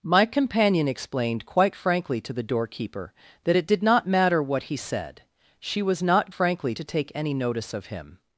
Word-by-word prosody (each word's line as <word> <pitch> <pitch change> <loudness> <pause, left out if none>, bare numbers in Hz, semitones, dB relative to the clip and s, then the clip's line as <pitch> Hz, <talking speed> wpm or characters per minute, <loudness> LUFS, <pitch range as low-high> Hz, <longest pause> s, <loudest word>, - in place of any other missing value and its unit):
My 185 +4 +6
companion 220 - +2
explained 120 -4 -3
quite 185 +1 +3
frankly 175 -9 -1
to - - -9
the 125 - -4
doorkeeper 115 -1 -5 0.3
that 170 +1 +3
it 180 -3 +3
did 210 +2 +2
not 230 -2 +5
matter 185 -4 +4
what 135 -2 -2
he 150 - -6
said, 105 -8 -7 0.4
she 205 - -3
was 190 -3 0
not 185 +3 +3
frankly 175 -9 -1
to 140 - -8
take 150 -2 -4
any 150 0 -3
notice 120 -4 -3
of 105 -2 -8
him. 85 -9 -12
165 Hz, 185 wpm, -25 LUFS, 125-185 Hz, 0.4 s, My